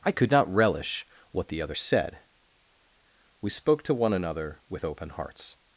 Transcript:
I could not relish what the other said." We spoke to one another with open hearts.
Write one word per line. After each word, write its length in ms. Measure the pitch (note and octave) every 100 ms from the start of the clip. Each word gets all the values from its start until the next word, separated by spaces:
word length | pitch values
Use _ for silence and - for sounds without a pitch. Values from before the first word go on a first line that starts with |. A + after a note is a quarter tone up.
I 80 | G3+
could 200 | - A#2
not 220 | C#3+ F2+
relish 540 | F#2+ A2 D2 - - - - _
what 160 | F#2 E2+
the 140 | D#2+
other 140 | D#2
said." 460 | D2+ - B2 D2 - _ _ _ _ _ _ _ _ _ _ _ _
We 80 | G2+
spoke 340 | - - D3+
to 100 | -
one 180 | B2+ A2+
another 480 | G2 E2+ D#2+ D#2 D2+ _
with 180 | F2+
open 260 | D#2+ D2+ E2
hearts. 480 | D#2 C#2 - - - _